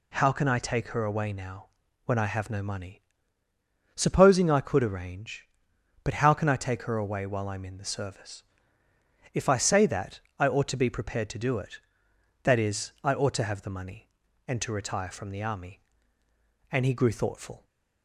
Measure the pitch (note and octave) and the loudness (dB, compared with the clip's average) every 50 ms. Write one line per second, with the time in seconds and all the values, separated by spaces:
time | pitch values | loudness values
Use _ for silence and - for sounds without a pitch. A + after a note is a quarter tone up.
0 | _ _ - - D3 C#3 C3 - D3 C#3 B2 B2 - - C3 A#2+ - - - A#2+ | _ _ -2 2 2 2 2 2 2 2 2 0 0 -2 -4 -4 -4 -4 -4 -4
1 | A2 G#2 G#2 G#2+ G#2+ G#2 G2+ F#2+ F#2+ F#2 F#2+ G2 - _ _ _ _ _ _ _ | -4 -2 -2 -4 -4 -4 -6 -8 -10 -12 -14 -16 -18 _ _ _ _ _ _ _
2 | _ - B2+ A2+ G#2+ G2 - A2 G2+ - A2 G2+ G2 G#2 G2+ F#2+ F2+ F2+ F#2+ _ | _ 0 0 0 0 0 -2 -4 -4 -4 -6 -6 -4 -6 -6 -8 -10 -12 -16 _
3 | _ _ _ _ _ _ _ _ _ _ _ _ _ _ _ _ _ _ _ - | _ _ _ _ _ _ _ _ _ _ _ _ _ _ _ _ _ _ _ -2
4 | - E3+ - - F#3+ G3 F#3+ F3+ F#3 D#3+ D3 C#3+ - - - C#3+ B2 G#2+ F#2+ F2+ | -2 0 8 10 10 10 10 8 4 4 4 2 2 2 2 2 2 2 -2 -6
5 | F2 F2+ F2+ F#2+ A2 - - - _ _ _ _ _ _ _ _ _ _ _ _ | -8 -10 -10 -12 -12 -14 -16 -16 _ _ _ _ _ _ _ _ _ _ _ _
6 | _ D#3+ - - D3 D3+ D3+ - E3 D3+ C3 - - C3 B2 A2+ - - A#2 A2 | _ -4 0 4 4 4 6 6 2 0 0 0 0 -4 -4 -4 -4 -4 -4 -4
7 | G#2 G2 G#2 G2 G2 G2 G2+ G2 G2 G2 F#2+ F#2+ F#2+ F#2 F#2+ F#2+ G2+ - - - | -4 -4 -4 -6 -6 -6 -6 -6 -6 -6 -8 -8 -10 -12 -14 -12 -10 -10 -8 -8
8 | G#2 G2 F#2 - - - - - _ _ _ _ _ _ _ _ _ _ _ _ | -8 -10 -10 -16 -18 -20 -20 -20 _ _ _ _ _ _ _ _ _ _ _ _
9 | _ _ _ _ _ - _ D#3 - - C3+ A#2 - - F#3+ G3+ G#3+ D#3+ A2+ F2+ | _ _ _ _ _ -8 _ -2 2 2 2 2 2 4 6 6 6 4 2 -4
10 | - - - - _ _ _ - - - - C#3 C#3 - - B2 C3 A#2+ - - | -6 -8 -14 -20 _ _ _ -2 0 2 2 0 0 -2 0 0 0 0 0 -4
11 | A2+ - - A#2+ G#2+ G#2 - G#2+ A2+ B2+ C3 G2+ F2 - - - _ _ _ _ | -8 -6 -4 -6 -6 -6 -8 -6 -4 -2 -4 -4 -6 -10 -16 -20 _ _ _ _
12 | _ _ _ _ _ _ _ _ _ C#3+ B2+ A2+ A2 G#2 G2+ - - - _ _ | _ _ _ _ _ _ _ _ _ 4 4 4 4 0 -2 -4 -8 -10 _ _
13 | - C#3+ C#3 C3+ C#3+ C3 - - A2+ G#2 G#2 F#2+ - G#2 G2 F#2 F#2 F#2 G#2 A2 | -2 -2 0 2 2 0 2 0 -4 -4 -4 -6 -8 -10 -10 -8 -10 -12 -14 -16
14 | _ _ _ _ _ _ _ _ _ - C3 A2 - - A2 G2+ - - - G2+ | _ _ _ _ _ _ _ _ _ -6 -4 -4 -4 -4 -6 -6 -6 -6 -6 -6
15 | F#2 F2+ - - G#2+ G2+ G2 G2 G#2+ A2+ G#2+ F#2+ F2+ F2+ G2 _ _ _ _ _ | -6 -8 -10 -12 -12 -10 -8 -6 -6 -6 -6 -6 -10 -16 -18 _ _ _ _ _
16 | _ _ _ _ _ _ _ _ _ _ _ _ _ _ - C3+ B2+ C3+ B2+ A#2+ | _ _ _ _ _ _ _ _ _ _ _ _ _ _ 0 2 2 2 2 4
17 | C3 A#2 G#2 - A#2+ G#2 - - - - A#2+ - _ _ _ _ _ _ _ _ | 2 2 4 2 -4 -4 -4 -8 -14 -16 -16 -18 _ _ _ _ _ _ _ _